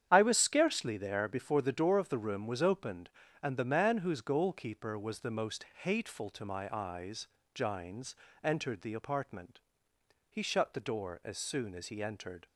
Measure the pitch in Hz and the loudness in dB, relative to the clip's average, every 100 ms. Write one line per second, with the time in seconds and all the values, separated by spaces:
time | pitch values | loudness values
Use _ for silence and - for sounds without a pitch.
0 | _ 185 214 226 - 285 320 - 127 104 | _ 8 10 6 6 6 6 4 -4 -4
1 | 95 101 107 123 - 147 131 135 165 196 | 0 0 0 -2 2 2 2 2 4 4
2 | 175 127 107 101 107 123 175 190 117 87 | 2 -2 -2 -4 -4 2 2 2 -4 -8
3 | 87 - - _ 143 131 123 147 208 233 | -14 -20 -20 _ -4 -2 2 4 4 2
4 | 180 151 - 143 185 - 120 107 113 107 | -2 -4 0 0 0 -2 -8 -6 -6 -4
5 | 107 107 120 110 110 - - - 175 220 | -6 -6 -4 -4 -4 -6 -12 -8 -2 -2
6 | - - 104 - 104 98 98 110 92 87 | -4 -8 -10 -8 -8 -6 -4 -6 -6 -8
7 | 92 110 - _ _ - 113 98 87 104 | -8 -10 -14 _ _ -4 -2 -2 -8 -10
8 | 131 - - - 156 156 131 110 113 110 | -12 -16 -20 -4 -2 0 -2 -6 -6 -8
9 | - 143 - 101 87 - _ _ _ _ | -4 -4 -4 -12 -16 -20 _ _ _ _
10 | _ _ _ - 202 196 - 135 113 110 | _ _ _ -8 -2 0 0 -2 -4 -4
11 | 92 87 - 98 - 147 110 87 - 104 | -4 -8 -10 -8 -6 -4 -4 -8 -8 -6
12 | 104 104 92 90 - | -6 -6 -10 -12 -16